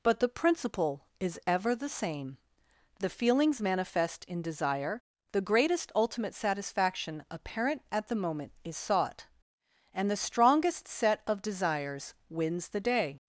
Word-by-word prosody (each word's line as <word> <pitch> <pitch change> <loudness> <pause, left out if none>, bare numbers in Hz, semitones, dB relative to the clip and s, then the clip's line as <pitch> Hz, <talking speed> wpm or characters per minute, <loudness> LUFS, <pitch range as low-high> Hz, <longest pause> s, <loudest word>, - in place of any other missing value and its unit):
But 230 -1 +4
the 245 - +4
principle 235 - +1
is 185 -3 -3
ever 185 +7 +2
the 280 +4 -6
same 140 - -5 0.6
the 190 -1 -1
feelings 265 +6 +3
manifest 185 -4 0
in 175 -1 -6
desire, 150 +4 -2 0.3
the 200 - +2
greatest 250 - +3
ultimate 225 -1 +1
satisfaction 190 -6 -1
apparent 230 - -2
at 215 0 -2
the 240 - 0
moment 160 -8 -3
is 165 -1 -8
sought, - - 0 0.7
and 195 +2 0
the 205 - +1
strongest 280 - +4
set 215 -2 +2
of 215 -2 -1
desires 155 -9 -2 0.2
wins 165 +2 -2
the 205 - -3
day. 220 - +1
200 Hz, 140 wpm, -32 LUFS, 165-235 Hz, 0.7 s, But